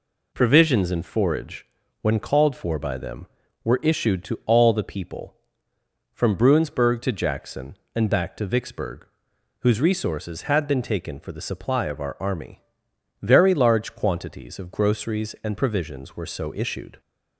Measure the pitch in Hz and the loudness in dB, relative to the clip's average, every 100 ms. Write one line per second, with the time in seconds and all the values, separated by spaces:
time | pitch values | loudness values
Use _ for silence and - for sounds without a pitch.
0 | _ _ _ - 120 147 160 120 90 87 | _ _ _ 0 6 6 6 2 2 -2
1 | 87 110 95 71 58 - _ _ _ _ | -2 -2 0 0 -6 -16 _ _ _ _
2 | 107 107 - 147 151 - 87 76 71 65 | 0 0 0 2 2 0 -4 -2 -4 -6
3 | 64 60 - _ _ _ 113 127 156 160 | -8 -10 -14 _ _ _ 0 2 2 0
4 | 117 92 - 113 - 117 117 107 95 101 | 0 0 -4 -8 2 4 6 2 -4 -8
5 | 87 - - _ _ _ _ _ _ _ | -8 -10 -12 _ _ _ _ _ _ _
6 | _ _ 117 92 123 151 160 - 120 120 | _ _ 0 4 6 6 2 2 0 2
7 | 131 101 82 69 - - 65 - _ 117 | -4 -2 -2 -4 -8 -12 -12 -16 _ -2
8 | 110 98 85 - 98 123 - - 62 62 | 0 0 -2 -6 -2 -2 -4 -8 -8 -10
9 | _ _ _ _ _ _ 123 110 160 190 | _ _ _ _ _ _ 0 2 2 2
10 | 98 76 - 82 - 147 143 135 - 104 | -2 -4 -6 -10 0 0 2 -2 0 -4
11 | 85 69 - 78 - 92 - 127 87 73 | -4 -10 -10 -12 -8 -8 -4 -2 -2 -4
12 | 71 - 95 90 65 - _ _ _ _ | -6 -4 -4 -4 -8 -16 _ _ _ _
13 | _ _ 101 135 190 165 120 113 - - | _ _ 4 6 6 4 4 2 -2 -4
14 | 104 85 85 - 60 - 90 - 104 107 | -2 -2 -6 -10 -14 -12 -10 0 0 0
15 | - 107 110 - 107 101 127 104 80 67 | -2 -4 -6 -6 -6 -2 0 0 -2 -8
16 | 67 - 82 - 78 - 123 - 50 - | -12 -10 -8 -6 -6 -4 -6 -6 -12 -18
17 | _ _ _ | _ _ _